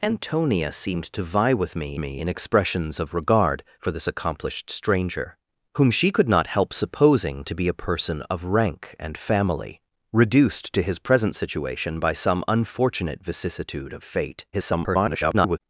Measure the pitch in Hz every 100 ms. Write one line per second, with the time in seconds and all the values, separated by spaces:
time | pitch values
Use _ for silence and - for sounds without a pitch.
0 | 156 110 - 156 160 95 76 - - 87
1 | 80 - 85 101 120 123 87 85 73 71
2 | 71 69 82 87 - 107 92 90 80 76
3 | 80 85 78 110 85 69 - _ - 76
4 | - - 85 76 69 - - - - 95
5 | 92 - 67 _ _ _ _ - 135 107
6 | 185 - 143 92 - 101 95 - 101 -
7 | 151 135 76 69 73 85 87 - - 85
8 | - 78 - 90 90 104 107 - - -
9 | 80 78 - 101 98 78 55 - _ _
10 | _ 113 113 131 127 - - - 90 87
11 | - 131 107 - 80 - 67 64 82 80
12 | 80 80 - 90 - 113 113 - 127 -
13 | 85 69 - - 92 - 80 76 69 69
14 | - 90 73 - - 101 - 85 85 92
15 | 107 - - 107 92 82